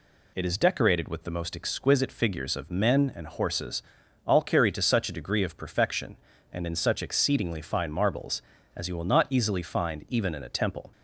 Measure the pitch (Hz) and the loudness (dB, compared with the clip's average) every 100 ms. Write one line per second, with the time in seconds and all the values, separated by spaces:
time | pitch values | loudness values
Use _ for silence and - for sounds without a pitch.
0 | _ _ _ - 90 90 175 - 113 87 | _ _ _ -4 -2 2 2 4 4 4
1 | 80 82 - 85 85 - - - 131 139 | -2 -6 -4 -4 -4 -8 -8 -2 4 4
2 | 131 - 113 85 65 69 80 90 110 135 | 2 0 -2 -2 -4 -6 -4 0 4 4
3 | 139 - 80 - 95 - 64 - - - | 2 -2 -10 -2 -2 -2 -6 -8 -12 -20
4 | _ _ - 143 - 156 113 92 - 117 | _ _ 2 2 4 4 4 2 2 0
5 | - 85 76 104 90 - 71 - 113 - | 0 -8 -2 0 0 -4 -4 0 0 0
6 | - - _ _ _ 98 85 85 123 107 | -8 -14 _ _ _ -4 -2 0 0 0
7 | 80 - - 139 90 80 76 101 82 80 | -2 -2 0 2 0 -4 -2 -2 -2 2
8 | 101 73 - - - - _ - 90 87 | 0 0 -8 -10 -10 -20 _ -10 -6 -4
9 | 85 139 - 131 107 92 85 110 85 78 | 2 2 4 0 2 -2 -2 -2 -2 -4
10 | - 117 98 76 62 - 107 - - _ | -2 0 0 -4 -6 -2 -2 -2 -12 _